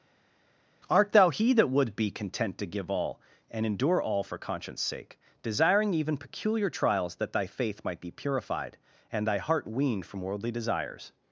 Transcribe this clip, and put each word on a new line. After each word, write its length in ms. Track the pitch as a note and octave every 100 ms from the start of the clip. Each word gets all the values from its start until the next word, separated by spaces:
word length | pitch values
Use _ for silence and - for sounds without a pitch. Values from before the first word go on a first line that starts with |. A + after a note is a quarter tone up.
| _ _ _ _ _ _ _ _ -
"Art 240 | F3 G3+
thou 160 | G#3+ F3+
he 240 | C#3+ A3+
that 160 | A#3 D3
would 260 | C3 B2
be 160 | G2+ G#2+
content 460 | - G2+ - A2 -
to 80 |
give 260 | G2 G2+ F2+
all 300 | F#2+ D#2+ - _ _ _
and 160 | A2
endure 360 | A2+ G2+ C#3 F3+
all 220 | - G2+
for 140 | G2 F2+
conscience' 440 | - F2+ - B1+
sake, 360 | - C2+ - - _ _
desiring 520 | A#2 G#2+ D#3+ G3+ G#3+
even 240 | E3 D3+ D3
peculiar 520 | - - G#3+ A3 G3
trials 460 | - B2+ G2+ F2+
that 160 | - G#2
thy 160 | A2 F#2+
faith 380 | - A#2 G2+
might 160 | G2 F2
be 100 | F2
purified 680 | - C#3+ C3+ - D#2 B1+ - _ _ _
and 140 | A2
thy 120 | G#2+ G2+
heart 300 | - D#3+ -
weaned 380 | A2+ C#3+ G#2
from 160 | F2 G2
worldly 300 | F#2 G2+ A#2
desires? 600 | A#2 A2+ E2+ C#2 G1+ - _ _